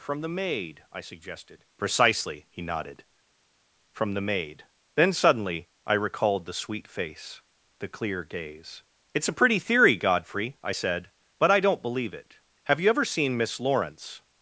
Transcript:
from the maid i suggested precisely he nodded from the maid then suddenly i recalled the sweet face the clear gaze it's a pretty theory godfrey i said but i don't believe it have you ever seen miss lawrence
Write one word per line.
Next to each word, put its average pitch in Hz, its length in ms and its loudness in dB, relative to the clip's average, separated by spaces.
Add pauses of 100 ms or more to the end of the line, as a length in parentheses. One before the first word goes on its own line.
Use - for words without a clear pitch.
from 143 200 -4
the 160 60 -4
maid 156 640 -4
i 92 100 -8
suggested 85 600 -14 (140)
precisely 101 720 2
he - 140 -12
nodded 80 420 -6 (880)
from 104 220 -4
the 98 80 -2
maid 90 420 -6 (320)
then 180 160 4
suddenly 104 560 2 (180)
i 107 100 4
recalled 101 500 0
the 90 80 -10
sweet - 340 -8
face - 540 -10 (380)
the 98 100 -8
clear 95 340 -4
gaze 80 580 -12 (320)
it's - 140 -2
a 180 60 -2
pretty 233 260 4
theory 226 380 4
godfrey 98 680 0
i 101 80 -4
said 90 400 -4 (300)
but 165 120 4
i 202 80 6
don't 185 220 2
believe 120 320 -4
it - 240 -18 (280)
have 143 140 2
you 185 100 4
ever 254 140 2
seen 139 320 0
miss 113 240 -2
lawrence 123 640 -2 (200)